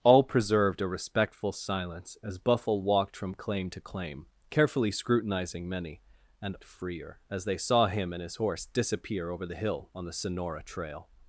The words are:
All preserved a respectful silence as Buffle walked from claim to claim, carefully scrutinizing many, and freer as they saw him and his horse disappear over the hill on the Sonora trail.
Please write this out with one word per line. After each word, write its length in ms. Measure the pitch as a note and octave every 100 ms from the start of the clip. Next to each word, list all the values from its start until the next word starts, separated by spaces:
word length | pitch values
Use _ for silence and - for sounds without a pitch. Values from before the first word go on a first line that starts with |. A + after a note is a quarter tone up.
All 200 | A#2+ C3
preserved 580 | C3+ B2+ G2+ G#2+ G2+ F2
a 60 | F#2+
respectful 640 | F2+ - A2+ G#2+ - G2+
silence 640 | - - F#2+ F2+ E2+ - -
as 160 | G#2 F#2
Buffle 420 | - A#2+ - G#2
walked 340 | G2 G2+ F#2+
from 200 | - F#2+
claim 340 | F#2+ - G2+ F#2
to 100 | F#2
claim, 460 | - F#2+ E2 C#2 - _ _
carefully 400 | D3 D3 C#3 A2
scrutinizing 800 | - - A#2+ G#2+ F#2+ F2+ F2 F2
many, 320 | F#2 E2+ - _ - _ _
and 160 | G2+ F#2
freer 580 | - - F2+ E2+ D2 - _
as 160 | G2 G2+
they 100 | F#2+
saw 300 | - A#2+ G#2
him 260 | G#2 F2+
and 100 | F2
his 140 | E2+ -
horse 300 | A2 E2 -
disappear 640 | - A2+ G#2 - G2+ E2+
over 160 | F2 F2+
the 100 | E2
hill 320 | G#2+ D2+ -
on 100 | F#2
the 80 | F2
Sonora 500 | - G2+ F2+ F2 D#2
trail. 460 | - - D#2 D2+ - -